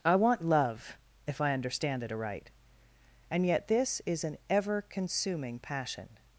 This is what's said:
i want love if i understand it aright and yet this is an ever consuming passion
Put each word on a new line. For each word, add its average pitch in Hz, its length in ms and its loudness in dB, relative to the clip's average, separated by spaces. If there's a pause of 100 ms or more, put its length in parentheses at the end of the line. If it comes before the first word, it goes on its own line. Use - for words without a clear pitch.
i 170 120 6
want 220 280 4
love 147 540 2 (300)
if 143 120 -6
i 143 140 2
understand 131 480 -2
it 113 100 -6
aright 110 380 -6 (800)
and 180 160 2
yet 175 220 2
this 240 380 2
is 170 180 -2
an 156 140 -6 (120)
ever 208 320 2
consuming 160 760 -4
passion 117 600 -8 (180)